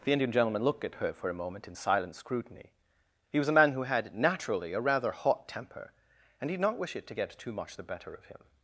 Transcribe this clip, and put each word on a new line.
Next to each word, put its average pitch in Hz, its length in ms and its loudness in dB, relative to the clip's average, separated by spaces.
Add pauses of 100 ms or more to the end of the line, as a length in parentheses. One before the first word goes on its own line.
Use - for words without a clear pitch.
The 139 100 2
Indian 135 180 2
gentleman 113 320 4
looked 143 200 2
at - 120 -6
her 85 180 -2
for - 160 -4
a 87 40 -2
moment 90 340 -8
in 90 80 -14
silent 90 420 0
scrutiny. - 580 -8 (580)
He - 80 2
was 143 100 2
a 156 40 2
man 151 200 8
who 131 100 -2
had 117 320 -2
naturally 107 580 0
a 104 80 0
rather 123 300 2
hot - 380 0
temper, - 440 -12 (480)
and 147 100 -4
he 185 60 -4
did 175 40 -6
not 220 180 0
wish - 180 -6
it 98 120 -8
to 92 60 -12
get 95 260 -4
too 123 140 -8
much 98 240 -6
the 95 80 -10
better 85 300 -10
of - 120 -16
him. - 200 -18 (180)